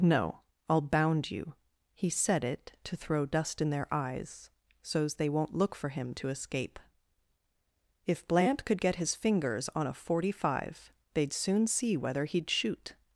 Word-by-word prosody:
No, 170 -3 +4 0.3
I'll 160 0 +5
bound 155 +1 +3
you 160 - -7 0.4
he 185 - -1
said 170 - +3
it 125 +4 -4
to 180 - -6
throw 150 -3 -1
dust 160 +2 -1
in 155 - +3
their 145 -1 -2
eyes 130 -3 -4 0.3
so's 150 -2 0
they 155 -2 0
won't 155 +1 0
look 195 +3 +1
for 145 - -5
him 130 -3 -6
to 135 +2 -5
escape. 135 -1 -4 1.3
If 170 -1 -1
Blant 180 +11 +4
could 215 -5 +1
get 185 -1 +3
his 165 -3 +1
fingers 140 - +1
on 155 - +1
a - - -3
forty 170 +3 0
five, 205 - -3 0.2
they'd 145 -3 +1
soon 205 +4 +3
see 225 -2 +2
whether 140 0 -1
he'd 165 +1 -2
shoot!" - - 0
155 Hz, 170 wpm, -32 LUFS, 145-180 Hz, 1.3 s, I'll